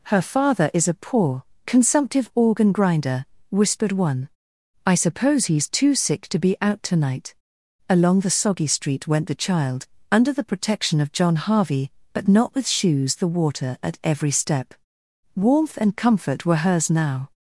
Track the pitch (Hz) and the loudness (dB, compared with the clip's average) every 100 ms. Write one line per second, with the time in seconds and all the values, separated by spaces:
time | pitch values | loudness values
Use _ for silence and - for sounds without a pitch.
0 | - 202 - 262 277 - 151 170 170 165 | 0 -2 0 0 0 2 0 2 -2 -4
1 | - 247 160 131 - _ - 254 233 302 | -2 0 0 -2 -10 _ 0 2 4 2
2 | 269 277 233 - 226 214 208 190 190 160 | 0 -2 -2 0 2 4 2 2 2 0
3 | 135 131 139 - - 196 208 - 208 190 | -2 -6 -8 -20 -6 0 0 0 -2 0
4 | 170 127 135 _ _ _ _ _ - 180 | -2 -2 -6 _ _ _ _ _ 0 0
5 | 175 - 269 294 - 151 - - 285 269 | 0 0 0 0 0 -2 -2 0 0 0
6 | - 147 - 185 185 190 208 208 - 170 | -2 -6 -4 -2 0 0 -2 -4 -2 0
7 | 139 127 - _ _ _ _ _ - 180 | 0 -4 -10 _ _ _ _ _ 0 2
8 | 175 190 185 - 220 190 151 - - 135 | 4 2 0 0 -2 -2 -2 -2 -4 -4
9 | - 151 156 143 - 175 135 127 - - | -2 -2 -2 -6 -2 0 -2 -4 -10 -20
10 | - 208 247 285 - 190 - 208 - 151 | 0 2 2 0 -4 -6 -4 -4 0 0
11 | 147 - 175 160 202 220 180 135 135 - | 0 0 0 0 0 0 2 -2 -4 -10
12 | _ - 196 202 247 269 - - 190 143 | _ -4 2 4 2 -4 -4 -2 0 0
13 | 131 - 180 175 156 - 131 127 170 - | -2 -2 -2 0 -2 -2 -8 -6 -8 -6
14 | 160 147 147 135 - 143 123 - _ _ | -4 -2 -2 -2 -2 -4 -4 -18 _ _
15 | _ _ _ - 208 294 311 - 214 - | _ _ _ -2 2 2 0 0 -2 0
16 | 240 208 - 127 170 165 180 175 - 160 | 0 0 0 -4 0 0 2 0 0 0
17 | 156 131 139 _ | 0 -4 -10 _